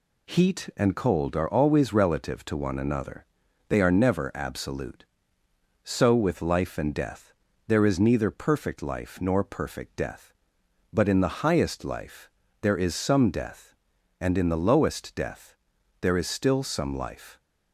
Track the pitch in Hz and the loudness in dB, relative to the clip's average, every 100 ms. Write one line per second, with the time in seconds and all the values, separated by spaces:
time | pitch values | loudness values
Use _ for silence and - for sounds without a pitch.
0 | _ _ - - 185 185 - - 101 90 | _ _ -2 2 2 0 -12 -2 -2 0
1 | 127 85 69 78 78 110 147 151 127 104 | 0 0 0 -2 -2 2 4 4 4 2
2 | 95 73 - 64 - 76 69 67 69 71 | 2 0 -4 -10 -6 -6 -4 -4 -2 -4
3 | 67 - _ _ _ _ _ 107 92 92 | -6 -14 _ _ _ _ _ 2 4 4
4 | 127 85 67 71 67 64 - 69 64 - | 4 2 -6 -6 -8 -8 -10 -8 -10 -14
5 | _ _ _ _ _ _ _ _ - - | _ _ _ _ _ _ _ _ -12 2
6 | 123 120 98 - 85 87 92 - 76 69 | 4 4 2 0 0 0 0 -2 -4 -4
7 | 62 - _ _ _ _ - 110 104 87 | -8 -10 _ _ _ _ 0 4 4 4
8 | 110 120 104 - - 151 - 71 73 65 | 4 4 2 -2 -2 -2 -4 -8 -8 -8
9 | 58 - 92 95 98 - 76 - 65 - | -10 -6 -2 -2 -2 -6 -8 -8 -14 -6
10 | 67 - _ _ _ _ _ _ _ 110 | -8 -8 _ _ _ _ _ _ _ 0
11 | 101 98 90 - 151 170 92 - 69 60 | 4 4 2 0 0 2 0 -4 -8 -8
12 | 50 - - _ _ _ 104 90 90 - | -10 -20 -20 _ _ _ 0 0 0 -2
13 | - 139 113 71 60 - - _ _ _ | 0 2 2 0 -8 -14 -20 _ _ _
14 | _ _ 92 92 87 82 92 151 104 - | _ _ -2 2 2 0 2 2 2 -2
15 | - - 60 - - _ _ _ _ _ | -12 -8 -8 -10 -20 _ _ _ _ _
16 | 92 90 85 - 135 135 135 - 71 67 | 0 0 -2 -2 0 0 -4 -6 -4 -6
17 | 62 57 - - _ _ _ | -8 -10 -20 -20 _ _ _